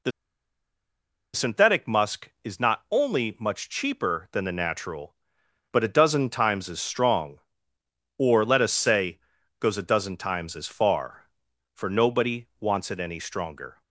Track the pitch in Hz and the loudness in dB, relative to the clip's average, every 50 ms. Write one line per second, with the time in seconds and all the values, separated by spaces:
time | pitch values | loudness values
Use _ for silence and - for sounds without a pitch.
0 | _ 131 - _ _ _ _ _ _ _ _ _ _ _ _ _ _ _ _ _ | _ -4 -6 _ _ _ _ _ _ _ _ _ _ _ _ _ _ _ _ _
1 | _ _ _ _ _ _ - - - 120 107 - 202 226 202 160 _ - 110 107 | _ _ _ _ _ _ -6 -4 -4 -4 4 4 6 6 6 2 _ 0 2 2
2 | 107 104 - - - - _ _ _ 113 92 - 123 117 110 - _ _ 208 254 | 2 2 -2 -12 -14 -20 _ _ _ -12 -6 0 2 2 2 0 _ _ 0 0
3 | 294 269 202 135 117 110 - _ 110 107 98 - - - - - - 277 277 _ | 0 0 0 -2 -2 -4 -6 _ -4 -4 -4 -4 -10 -10 -8 -6 -6 -6 -4 _
4 | - 92 85 82 85 _ - 107 95 92 87 87 87 82 80 - - 92 82 73 | -2 -2 -2 -4 -6 _ -6 -4 -4 -2 -4 -2 -4 -4 -4 -6 -8 -10 -10 -10
5 | 73 - _ _ _ _ _ _ _ _ _ _ _ _ - 120 113 107 - 151 | -12 -14 _ _ _ _ _ _ _ _ _ _ _ _ 0 0 0 4 4 4
6 | 156 156 151 143 135 120 - - 113 107 104 98 - 90 85 80 - - - - | 4 6 4 0 0 -2 0 0 2 2 2 0 -4 -8 -8 -8 -8 -8 -2 0
7 | 123 123 110 87 78 71 71 _ _ _ _ _ _ _ _ _ _ _ _ _ | 2 2 2 2 0 -6 -14 _ _ _ _ _ _ _ _ _ _ _ _ _
8 | _ _ _ - 135 123 117 110 107 113 131 131 120 104 - - - 123 110 101 | _ _ _ 0 2 4 4 4 6 4 4 4 4 2 0 0 2 2 2 2
9 | 95 87 101 _ _ _ _ _ _ _ _ _ - 113 98 104 95 - 113 107 | 2 -2 -6 _ _ _ _ _ _ _ _ _ -2 0 0 -2 0 0 0 0
10 | 95 98 92 - - 98 92 87 82 82 - 80 73 - - - 113 104 90 73 | 0 -4 -10 -8 -6 -4 -4 -4 -6 -8 -10 -12 -12 -14 -2 0 2 2 2 0
11 | 65 - - - _ _ _ _ _ _ _ _ _ _ _ - - 95 98 110 | -4 -10 -14 -20 _ _ _ _ _ _ _ _ _ _ _ -8 -6 -2 2 2
12 | 117 120 120 123 117 123 120 120 113 _ _ _ 107 107 101 95 - - 101 90 | 2 4 2 0 -2 -2 -4 -6 -10 _ _ _ -2 -2 -2 -2 -2 -6 -8 -8
13 | 87 85 85 80 - - - 98 87 82 73 - 67 62 - _ _ _ | -6 -8 -8 -10 -10 -8 -8 -8 -8 -8 -10 -14 -16 -16 -16 _ _ _